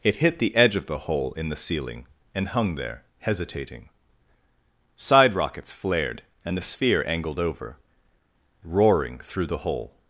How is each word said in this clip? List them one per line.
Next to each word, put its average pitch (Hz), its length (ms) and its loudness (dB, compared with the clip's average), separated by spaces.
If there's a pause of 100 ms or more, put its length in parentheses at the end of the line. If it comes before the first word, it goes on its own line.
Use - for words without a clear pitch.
It 107 120 4
hit 165 240 0
the - 160 0
edge 113 200 6
of 85 120 -4
the 76 100 -6
hole 69 400 -2
in 80 120 -4
the 76 60 -6
ceiling, 64 500 -6 (280)
and 98 160 -4
hung 107 240 0
there, 58 300 -8 (160)
hesitating. 71 720 -6 (1040)
Side 131 400 6
rockets 78 360 -4
flared, 78 520 -4 (200)
and 90 140 -4
the 90 40 -2
sphere 107 440 2
angled 80 320 -4
over. 76 400 -4 (840)
Roaring, 82 560 2
through - 280 -4
the 80 180 -6
hole. 64 300 -6 (160)